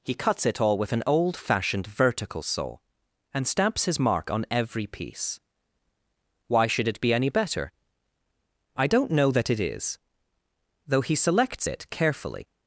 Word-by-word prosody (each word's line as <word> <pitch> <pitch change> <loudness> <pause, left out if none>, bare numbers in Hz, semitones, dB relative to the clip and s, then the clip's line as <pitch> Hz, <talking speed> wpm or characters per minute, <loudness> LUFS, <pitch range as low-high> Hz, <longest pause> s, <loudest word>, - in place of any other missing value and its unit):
He - - -3
cuts - - 0
it - - 0
all 105 -1 +4
with 105 +1 -3
an 115 -1 0
old 170 +5 +2
fashioned 95 +1 -1
vertical 110 -1 0
saw, - - -4 0.6
and 135 -2 -2
stamps 205 - +2
his 175 -5 0
mark 130 -4 +1
on 110 0 -2
every 115 -2 -2
piece." - - -6 1.1
"Why 115 -1 +4
should 115 +1 0
it 110 -2 -2
be 120 -1 +3
any 130 +4 +2
better?"" 220 0 -1 1.0
I - - +2
don't 245 +5 +3
know 140 -3 +4
that 125 -2 +1
it 120 -3 +1
is, - - -3 0.9
though 135 -1 +3
he 155 +4 -1
selects 225 - +2
it - - -6
carefully. 155 -3 -2
125 Hz, 160 wpm, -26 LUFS, 110-155 Hz, 1.1 s, all